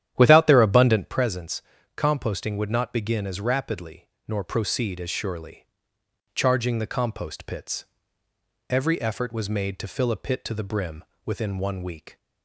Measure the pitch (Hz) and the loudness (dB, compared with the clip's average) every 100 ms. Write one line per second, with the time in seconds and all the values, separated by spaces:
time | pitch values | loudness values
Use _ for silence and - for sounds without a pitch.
0 | _ - 123 156 - 135 110 113 127 110 | _ 4 8 8 8 6 8 6 6 4
1 | - - 120 90 85 - _ _ _ - | 0 -2 -2 -4 -8 -12 _ _ _ -2
2 | 147 147 117 98 110 104 104 117 120 117 | 0 0 -2 -2 -4 -4 -2 -2 -2 -4
3 | 104 113 98 92 107 135 - 92 82 80 | -2 -2 -4 -4 -2 -2 -2 -8 -8 -16
4 | _ _ - 107 95 117 104 - 110 90 | _ _ -6 -6 -2 -2 -2 -2 -4 -4
5 | 87 - 101 87 78 - _ _ _ _ | -6 -6 -6 -6 -10 -18 _ _ _ _
6 | _ _ _ - 131 127 120 117 110 - | _ _ _ 0 2 2 0 -2 -2 -2
7 | 120 - 80 - - 85 - - - _ | -4 -4 -10 -10 -10 -10 -8 -12 -12 _
8 | _ _ _ _ _ _ _ 131 143 165 | _ _ _ _ _ _ _ 0 0 0
9 | 113 - 123 113 101 104 98 95 98 - | -2 -2 -4 -4 -2 -2 -2 -6 -8 -2
10 | 123 110 - 131 - 107 98 107 87 78 | -2 -2 -2 -4 -4 -6 -2 -2 -4 -8
11 | - _ - 104 104 95 98 95 90 82 | -16 _ -6 -4 -2 -2 -2 -2 -6 -8
12 | - - _ _ | -16 -20 _ _